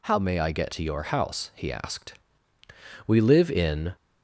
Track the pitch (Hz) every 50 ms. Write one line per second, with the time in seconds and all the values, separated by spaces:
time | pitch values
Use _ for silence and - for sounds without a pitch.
0 | - - 220 208 98 92 90 85 78 80 80 82 80 - - - 82 78 73 73
1 | 76 - 143 139 85 - - - - - _ - - 71 62 55 - - - -
2 | _ - - - _ _ _ _ _ _ _ _ _ - - - - - - -
3 | - - 110 113 110 117 143 165 175 170 120 87 85 78 76 76 78 87 90 _
4 | _ _ _ _